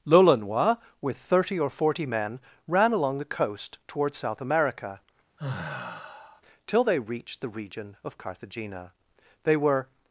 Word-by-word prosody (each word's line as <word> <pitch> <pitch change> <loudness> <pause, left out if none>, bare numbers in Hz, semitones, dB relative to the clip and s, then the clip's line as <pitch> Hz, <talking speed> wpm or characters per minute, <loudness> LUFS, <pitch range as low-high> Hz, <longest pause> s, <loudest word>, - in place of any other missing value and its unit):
Lolonois, 165 - +6 0.2
with 135 -3 -3
thirty 185 0 +1
or 145 -2 +1
forty 155 +3 0
men 110 0 -3 0.3
ran 195 +7 +5
along 140 -10 0
the 145 - -6
coast 105 -7 -4
toward 145 0 -2
South 110 -5 -5
America, 130 -9 0 1.7
till 230 +3 +4
they 235 - +2
reached 120 -1 -8
the 135 - -4
region 105 -2 -11
of - - -10
Carthagena. 95 -4 -10 0.5
They 155 0 +5
were 140 -3 +2
135 Hz, 130 wpm, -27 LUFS, 110-160 Hz, 1.7 s, Lolonois